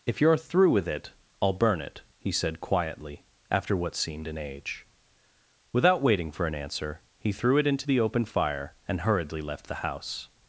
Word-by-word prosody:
"If 120 - -2
you're 160 +1 +7
through 180 +4 +5
with 100 -5 +2
it, 75 - -5 0.3
I'll 95 0 +3
burn 105 -1 +3
it," - - -10 0.2
he - - -4
said 80 0 -1
quietly, 80 -5 -3 0.3
after 100 - +1
what 85 -2 -3
seemed 80 0 -3
an 80 0 -7
age. 70 -2 -7 0.9
Without 180 +9 +6
waiting 100 - +3
for 85 +2 -2
an 80 - -3
answer, 75 +1 -6 0.2
he 105 - -1
threw 125 +7 +3
it 150 0 +4
into 140 0 0
the 135 -3 +3
open 115 +1 +2
fire 70 -9 -2
and - - -2
hurriedly 85 -8 0
left 75 -1 -8
the - - -6
house. - - -5
90 Hz, 190 wpm, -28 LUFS, 75-120 Hz, 0.9 s, you're